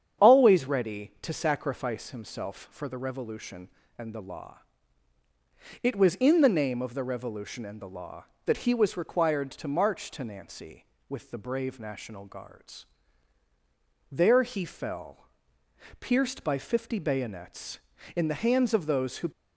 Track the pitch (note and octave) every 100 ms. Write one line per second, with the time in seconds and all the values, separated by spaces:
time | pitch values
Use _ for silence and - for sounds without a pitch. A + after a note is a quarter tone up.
0 | _ _ G#3+ C4+ B3 F#3 C3+ C3+ A2 G#2
1 | G#2 _ - D#3 D#3+ D3 D3 B2 B2+ A2+
2 | - A#2+ G#2+ - G2 - - - C#3+ B2+
3 | C3 C3 A2+ A2 - F2+ F#2 _ _ -
4 | A2+ G#2+ F#2+ E2+ - - _ _ _ _
5 | _ _ _ _ _ _ - - B3 G#3
6 | F#3+ - C4 E4+ C#4 F3 C3+ B2 B2+ B2
7 | B2+ B2 A#2+ G#2+ G#2 - G#2 G#2+ G2 F#2
8 | F2 E2+ - _ - D3+ A#3+ A#3+ G3+ -
9 | E3 - E3 D3 C#3 - D3 D3+ G#3 F#3
10 | - - A#2+ G2+ E2 - D#2+ - _ _
11 | _ C3 - A#2 B2 C3 C3 B2 G#2+ G#2
12 | - G#2 G2+ G2 G2 G2 - - - _
13 | _ _ _ _ _ _ _ _ _ _
14 | _ C#3 F3+ B3+ A#3+ G3+ E3 - A#2 F2
15 | D#2 C#2+ _ _ _ _ _ _ - -
16 | - B3 C4 - - C#3 - A#3 - G#3+
17 | D#3 C3+ A#2+ F#2+ F2+ - - - _ _
18 | - - D#3+ D3 A#3 B3+ B3+ G#3+ D3+ C#3
19 | C3 - E3+ - _